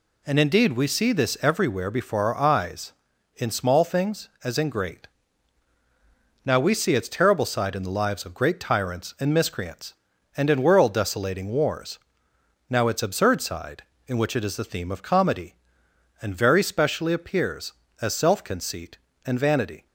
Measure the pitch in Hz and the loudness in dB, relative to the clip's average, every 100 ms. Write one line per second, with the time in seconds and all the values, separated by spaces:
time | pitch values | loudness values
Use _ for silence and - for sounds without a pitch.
0 | _ _ - 143 151 196 233 120 139 - | _ _ 0 2 4 4 4 2 -2 0
1 | 226 202 117 - 139 165 165 95 92 123 | 0 2 0 0 0 0 -2 -2 -4 -4
2 | - 107 104 117 147 131 87 - - _ | -2 0 0 2 2 2 0 -10 -16 _
3 | _ _ _ - 120 - 123 143 170 180 | _ _ _ -6 -6 -2 2 4 4 0
4 | 196 190 - _ 127 120 151 113 90 76 | -2 -6 -14 _ -6 -2 -2 -4 -6 -8
5 | - _ _ _ _ _ _ _ _ _ | -20 _ _ _ _ _ _ _ _ _
6 | _ _ _ _ 135 131 156 220 - 127 | _ _ _ _ 0 2 2 0 2 0
7 | - - 185 151 123 - 98 95 92 98 | -2 2 2 4 0 -2 -4 -4 -4 -2
8 | 104 101 95 87 135 175 - 113 92 87 | -2 -4 -10 0 0 0 -2 0 0 -6
9 | - - 143 156 156 - 87 - - _ | -12 -4 0 2 0 -4 -10 -12 -18 _
10 | _ _ _ - 143 139 139 190 123 107 | _ _ _ -2 2 4 6 6 6 2
11 | 98 107 98 92 98 123 143 80 - - | -2 -2 -4 -6 -4 -2 -2 -2 -12 -16
12 | _ _ _ _ _ _ _ 123 117 107 | _ _ _ _ _ _ _ 0 2 0
13 | 104 - 220 240 - 80 78 73 _ _ | -4 2 2 2 -2 -8 -10 -16 _ _
14 | - 120 113 127 104 - 110 90 87 98 | -6 -2 0 -2 -4 -6 -8 -6 -6 -8
15 | - 185 185 90 85 _ _ _ _ _ | 0 2 2 -2 -8 _ _ _ _ _
16 | _ _ 107 90 120 170 208 - 147 - | _ _ -10 2 4 4 2 0 0 0
17 | 160 170 - 185 113 69 - _ _ _ | -2 -4 -2 -2 -2 -6 -14 _ _ _
18 | 110 - 160 208 - 92 - 87 85 - | -6 2 2 2 -2 -8 -8 -10 -14 -20
19 | _ _ - 123 143 147 92 80 _ | _ _ -6 0 2 2 -2 -8 _